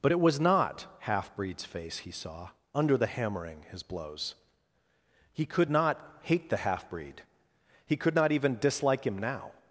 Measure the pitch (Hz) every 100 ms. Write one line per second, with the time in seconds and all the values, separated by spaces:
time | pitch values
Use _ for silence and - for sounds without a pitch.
0 | 143 175 170 143 170 190 101 - - -
1 | - 202 - - 95 87 - 90 82 -
2 | 90 - 87 82 92 _ _ 143 151 131
3 | 113 - 110 98 85 78 78 92 - 90
4 | 78 76 - - _ _ _ _ _ _
5 | _ _ _ - 151 - 160 151 160 143
6 | - - - 170 - 104 107 92 - 87
7 | 71 - - _ _ _ _ _ _ 147
8 | 165 160 156 151 139 117 139 - 139 135
9 | 127 98 113 127 - - _